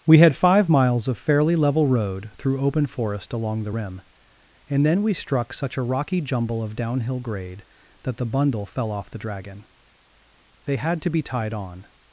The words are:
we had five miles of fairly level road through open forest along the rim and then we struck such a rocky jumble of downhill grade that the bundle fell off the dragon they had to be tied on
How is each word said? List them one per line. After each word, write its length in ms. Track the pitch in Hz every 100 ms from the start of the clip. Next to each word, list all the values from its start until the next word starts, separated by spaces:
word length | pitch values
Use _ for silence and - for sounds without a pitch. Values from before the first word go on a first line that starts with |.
we 120 | - 156
had 180 | 165
five 320 | 135 180 196 175
miles 400 | 147 127 120 110
of 100 | 117
fairly 380 | - 147 151
level 320 | 170 147 143 143
road 440 | 123 101 95 104 -
through 240 | 135 135
open 260 | 139 151 147
forest 460 | - 110 104 -
along 300 | 117 110 110
the 80 | 107
rim 320 | 113 101 95 - _ _ _ _ _ -
and 160 | 139
then 180 | 151 180
we 100 | 214
struck 400 | 196 - 131 120
such 240 | - 135 -
a 60 |
rocky 380 | 120 131 147 185
jumble 420 | 147 127 117 113
of 120 | 110
downhill 440 | 110 117 127 117 127
grade 460 | 120 101 90 92 - _ - _
that 140 | - 123
the 80 |
bundle 400 | 120 135 143 113
fell 260 | 101 - 110
off 200 | 104 -
the 80 | 110
dragon 460 | 110 98 95 98 95 _ _ _ _ _ _ _ _ _ -
they 100 | 135
had 260 | 151 170
to 80 | 139
be 120 | 160
tied 300 | - 123 110
on 340 | 107 95 90 98 _ _